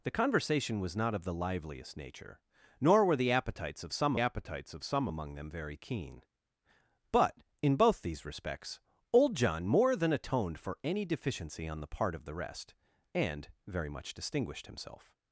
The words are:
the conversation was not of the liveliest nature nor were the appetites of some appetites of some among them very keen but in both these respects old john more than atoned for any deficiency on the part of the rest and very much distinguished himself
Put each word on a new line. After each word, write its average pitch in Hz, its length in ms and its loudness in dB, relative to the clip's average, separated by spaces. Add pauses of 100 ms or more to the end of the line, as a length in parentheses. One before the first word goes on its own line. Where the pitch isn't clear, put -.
the - 80 -2
conversation 151 680 2
was 90 160 -2
not 113 180 2
of 90 120 -4
the 92 80 -2
liveliest 82 600 -4
nature - 460 -14 (380)
nor 196 260 8
were 175 100 4
the 123 160 2
appetites 98 520 -2
of 82 100 -8
some 147 260 0
appetites 98 540 -4
of 80 100 -12
some 139 240 -2
among 76 280 -6
them 73 140 -8
very 76 280 -8
keen 69 460 -8 (880)
but 226 320 4 (200)
in 139 140 6
both 220 260 6
these 82 240 -4
respects - 540 -10 (320)
old 254 220 8
john 90 320 2
more 226 300 4
than 160 160 2
atoned 104 460 -2
for - 260 -8
any 196 200 -2
deficiency 98 640 -4
on 78 140 -6
the 76 60 -8
part 95 280 -2
of 76 100 -10
the 76 100 -8
rest - 400 -8 (400)
and 78 340 -2 (180)
very 87 220 -4
much 71 240 -8
distinguished 92 540 -6
himself - 480 -16 (160)